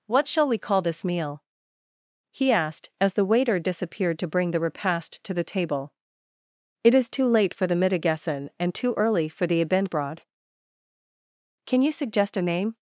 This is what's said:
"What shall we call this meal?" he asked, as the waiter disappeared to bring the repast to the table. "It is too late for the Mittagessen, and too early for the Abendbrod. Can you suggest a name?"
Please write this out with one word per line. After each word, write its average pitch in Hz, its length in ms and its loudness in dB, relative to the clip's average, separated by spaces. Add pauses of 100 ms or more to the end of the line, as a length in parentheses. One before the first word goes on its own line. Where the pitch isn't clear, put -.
"What 262 220 2
shall 302 200 2
we 247 100 0
call 196 240 0
this 170 220 -4
meal?" 165 400 -4 (880)
he 262 200 0
asked, 160 380 -2 (100)
as 196 140 2
the 196 120 2
waiter 226 340 2
disappeared 175 580 -2
to 180 100 -4
bring 175 240 0
the 165 80 0
repast 165 640 -4
to 190 100 -6
the 175 100 -2
table. 156 500 -4 (920)
"It 233 120 8
is 262 140 4
too 262 180 0
late 220 260 2
for 190 140 -2
the 175 80 0
Mittagessen, 165 840 0
and 180 160 -2
too 247 220 -2
early 208 340 2
for - 160 -2
the 165 180 2
Abendbrod. 160 580 -2 (1400)
Can 254 160 2
you 294 100 2
suggest 214 460 -2
a 185 60 0
name?" 180 340 -2 (140)